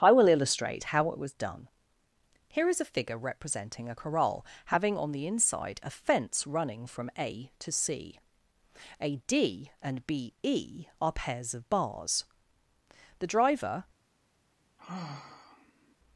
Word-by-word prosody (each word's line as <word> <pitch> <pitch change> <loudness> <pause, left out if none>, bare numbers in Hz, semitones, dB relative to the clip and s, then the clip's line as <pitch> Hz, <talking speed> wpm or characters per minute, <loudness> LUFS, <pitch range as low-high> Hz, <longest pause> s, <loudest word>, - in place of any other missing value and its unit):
I - - +12
will 240 -4 +11
illustrate 145 -6 +4
how 155 +2 +3
it - - -10
was 140 -1 -6
done. - - -7 0.8
Here 320 +2 +2
is 360 -2 +3
a - - -1
figure 120 - -3
representing 120 -3 -5
a 120 - -8
corral, 155 +7 0 0.2
having 205 +3 +3
on 150 - -2
the 145 +2 -4
inside 225 +5 +3
a - - -8
fence 295 - +1
running 140 -7 -3
from 125 0 -8
A 125 +4 -5
to - - -9
C. - - -1 0.8
A 145 -1 -2
D 245 - +2
and 130 -3 -5
BE 145 - -3
are 160 0 +2
pairs 125 -5 -4
of 120 -1 -12
bars. - - +1 0.9
The 180 - -3
driver 250 - +3
150 Hz, 130 wpm, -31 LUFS, 125-200 Hz, 0.9 s, I